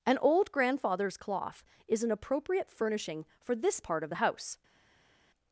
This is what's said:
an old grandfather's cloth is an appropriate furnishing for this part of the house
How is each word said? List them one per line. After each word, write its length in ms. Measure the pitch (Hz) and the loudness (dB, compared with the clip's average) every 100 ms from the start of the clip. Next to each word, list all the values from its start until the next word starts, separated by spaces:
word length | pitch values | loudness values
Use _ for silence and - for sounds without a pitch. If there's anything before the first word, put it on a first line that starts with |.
an 140 | - 262 | 2 4
old 340 | 285 339 415 | 6 4 2
grandfather's 640 | 285 247 277 214 185 202 | 2 2 2 0 0 -2
cloth 480 | - - 190 - - _ _ - | -4 -6 -4 -6 -12 _ _ -2
is 160 | 220 | 0
an 80 | 233 | 0
appropriate 600 | 214 - 277 294 381 - | -2 -2 -2 0 -2 -2
furnishing 540 | - 220 214 - 156 160 _ | -4 -2 -2 -4 -8 -10 _
for 160 | - | -4
this 240 | 240 359 - | 0 0 -2
part 240 | - 160 | -2 -4
of 100 | 151 | -2
the 80 | |
house 420 | 175 220 - - - _ _ _ _ _ _ _ _ _ | 0 0 0 -12 -14 _ _ _ _ _ _ _ _ _